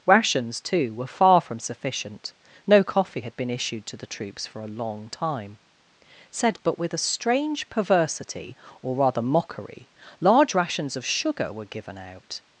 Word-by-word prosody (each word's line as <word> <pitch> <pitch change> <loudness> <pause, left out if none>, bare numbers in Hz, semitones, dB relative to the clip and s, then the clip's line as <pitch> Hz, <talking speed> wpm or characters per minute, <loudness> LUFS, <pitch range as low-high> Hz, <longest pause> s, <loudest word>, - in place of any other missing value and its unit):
Rations, 135 - +5
too, 135 - -1
were 125 +2 -6
far 185 +5 +6
from 115 -6 -10
sufficient; 120 -3 -7 0.3
no 205 -1 +8
coffee 195 0 -1
had 115 - -12
been 125 -2 -4
issued 120 -3 -4
to - - -10
the - - -14
troops 105 -3 -8
for - - -14
a 110 - -10
long 110 0 -8
time; 115 -8 -6 0.7
said 230 -2 0
but 165 -1 -1
with 170 0 -4
a - - -3
strange 275 - 0
perversity, 185 -8 -1 0.3
or 130 0 -4
rather 130 -3 +2
mockery, 145 +8 -3 0.3
large 225 - +6
rations 175 -7 -1
of 130 -2 -8
sugar 310 - -1
were 110 0 -11
given 105 -1 -12
out. 95 -1 -12
130 Hz, 160 wpm, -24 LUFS, 115-185 Hz, 0.7 s, no